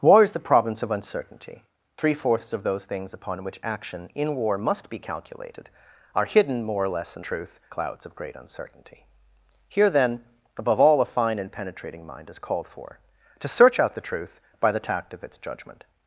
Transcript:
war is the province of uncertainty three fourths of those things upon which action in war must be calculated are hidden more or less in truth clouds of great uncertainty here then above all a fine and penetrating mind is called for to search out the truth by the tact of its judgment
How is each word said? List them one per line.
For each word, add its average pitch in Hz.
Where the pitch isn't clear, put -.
war 190
is 190
the 160
province 113
of 113
uncertainty -
three 151
fourths 117
of 101
those 101
things 95
upon 92
which 95
action 98
in 147
war 110
must 135
be 110
calculated -
are 101
hidden 139
more 104
or 98
less 85
in 90
truth 85
clouds 78
of 80
great 76
uncertainty -
here 202
then 127
above 113
all 147
a 120
fine 113
and 98
penetrating 85
mind 78
is 90
called 87
for -
to 139
search 240
out 120
the -
truth -
by 107
the 107
tact -
of -
its -
judgment -